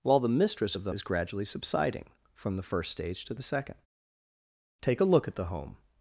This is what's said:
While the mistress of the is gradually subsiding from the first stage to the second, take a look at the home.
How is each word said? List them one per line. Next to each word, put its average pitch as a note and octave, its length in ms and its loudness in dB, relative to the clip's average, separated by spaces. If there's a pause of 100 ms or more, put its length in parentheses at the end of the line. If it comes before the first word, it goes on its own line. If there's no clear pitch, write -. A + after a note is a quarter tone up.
While C3+ 160 6
the A#2+ 100 2
mistress B2 480 2
of F#2+ 100 -6
the F#2 100 -2
is - 100 -6
gradually F#2 420 -2
subsiding - 640 -2 (220)
from G2 220 -4
the F#2+ 80 -2
first F2 280 -2
stage E2+ 340 -6
to B2 100 -8
the B2+ 80 -10
second, - 320 -4 (1040)
take B2 200 2
a F#3+ 40 6
look F3+ 220 6
at - 80 -10
the F2+ 120 -4
home. D2+ 300 -8 (240)